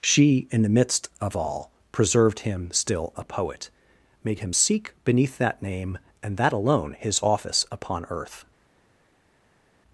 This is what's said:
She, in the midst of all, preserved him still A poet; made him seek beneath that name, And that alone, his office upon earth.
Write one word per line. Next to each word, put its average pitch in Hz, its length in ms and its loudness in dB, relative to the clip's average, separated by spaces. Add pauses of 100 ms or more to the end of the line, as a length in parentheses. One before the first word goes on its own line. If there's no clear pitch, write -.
She, 143 460 4
in 113 140 2
the 107 120 4
midst - 340 2 (120)
of 101 140 -6
all, 78 360 -6 (200)
preserved 110 480 4
him 92 320 -6
still 82 440 -4
A - 80 -10
poet; - 460 -8 (540)
made 107 160 -4
him 92 160 -6
seek - 400 0 (100)
beneath 127 360 2
that - 220 -2
name, 95 360 -6 (260)
And 101 140 -6
that 123 160 2
alone, 101 440 0
his - 240 -2
office - 480 0
upon 90 360 -8
earth. - 400 -12 (1500)